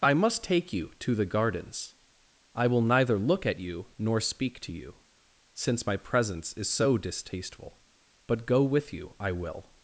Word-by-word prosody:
I 140 0 +7
must 225 +7 +3
take 175 -1 +1
you - - -4
to 125 - -1
the 105 -3 +1
Gardens. 110 +4 -2 0.6
I 120 - +2
will 120 0 +4
neither 120 -1 +5
look 180 - +2
at - - 0
you 90 0 -8
nor 110 +1 +1
speak 110 +4 -2
to - - -9
you, - - -12 0.6
since 120 -2 -1
my 105 - 0
presence 100 -7 -1
is - - -4
so - - +4
distasteful, 95 0 -8 0.5
but 115 0 -2
go 125 +2 +5
with 145 +2 +1
you 90 0 -11
I 100 -2 -2
will.' 90 -2 -8
115 Hz, 175 wpm, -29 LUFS, 100-135 Hz, 0.6 s, I